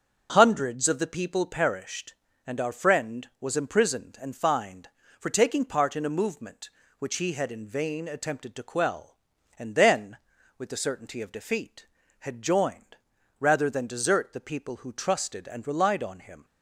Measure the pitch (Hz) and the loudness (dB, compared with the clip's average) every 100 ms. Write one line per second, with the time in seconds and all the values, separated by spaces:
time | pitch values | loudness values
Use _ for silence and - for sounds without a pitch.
0 | _ _ _ 190 233 170 131 120 143 139 | _ _ _ 8 8 6 -2 0 0 0
1 | 160 170 180 185 175 151 170 92 - - | -2 -4 -4 -2 -4 0 0 0 -10 -14
2 | - _ _ _ - 127 123 - 185 180 | -14 _ _ _ -10 -6 -6 0 4 4
3 | 113 117 - _ 135 139 143 202 214 123 | 2 -10 -12 _ -4 -4 0 2 2 -2
4 | 90 - 135 127 165 139 101 92 87 _ | -10 -12 -12 0 2 2 -2 -16 -20 _
5 | _ _ 170 - 233 285 262 151 143 151 | _ _ -4 2 4 2 -2 0 0 0
6 | 151 156 208 - 104 - - _ _ _ | -2 0 -2 -4 -14 -14 -20 _ _ _
7 | 135 - 180 143 131 113 107 135 156 151 | -6 -2 -4 -2 -6 -6 -6 -4 -4 -4
8 | 165 147 160 139 123 117 - 170 156 85 | -8 -8 -8 -8 -10 -14 -6 0 0 -2
9 | - _ _ _ _ - 113 107 220 135 | -16 _ _ _ _ -12 -2 6 6 6
10 | 101 110 _ _ _ _ 127 101 143 120 | -2 -18 _ _ _ _ -10 -4 -4 -4
11 | 113 120 104 107 - 226 - - _ _ | -8 -10 -10 -10 -4 -4 -4 -18 _ _
12 | _ _ 143 120 113 190 165 90 _ - | _ _ -10 -6 2 4 2 -2 _ -20
13 | _ _ _ _ 143 151 147 131 120 123 | _ _ _ _ 4 4 4 0 -4 -4
14 | 120 190 - 123 - 147 - 120 131 - | 2 2 0 -12 -8 -8 -8 -10 -10 -4
15 | - 190 - 98 90 120 143 151 190 190 | -2 0 -2 -8 -12 -10 -6 0 0 0
16 | 110 90 - 82 73 _ | -6 -10 -18 -20 _ _